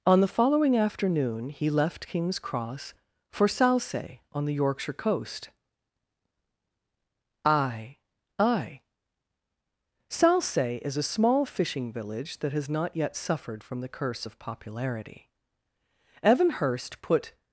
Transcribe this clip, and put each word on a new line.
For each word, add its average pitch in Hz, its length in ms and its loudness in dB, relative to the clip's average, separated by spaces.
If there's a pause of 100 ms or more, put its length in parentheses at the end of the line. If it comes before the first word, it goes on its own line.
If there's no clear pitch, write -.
On 185 160 8
the 196 80 4
following 277 480 4
afternoon 151 720 0
he 151 200 -2
left 147 380 0
King's 175 320 -2
Cross 120 560 -6 (340)
for - 160 2
Salsay 247 760 0 (100)
on 147 140 -2
the 147 80 -2
Yorkshire 139 440 -2
coast. - 520 -4 (2000)
I 135 520 0 (420)
I 190 420 0 (1300)
Salsay 165 680 2
is 139 180 -4
a 147 60 -2
small 247 420 2
fishing 131 480 -4
village 110 460 -8
that 147 120 -2
has 143 160 -2
not 156 280 -4
yet 156 200 -2
suffered 123 480 -6
from 123 180 -8
the 127 80 -8
curse 123 360 -6
of - 160 -12
popularity. 113 920 -8 (920)
Evan 269 280 6
Hurst - 500 -4
put - 320 2 (200)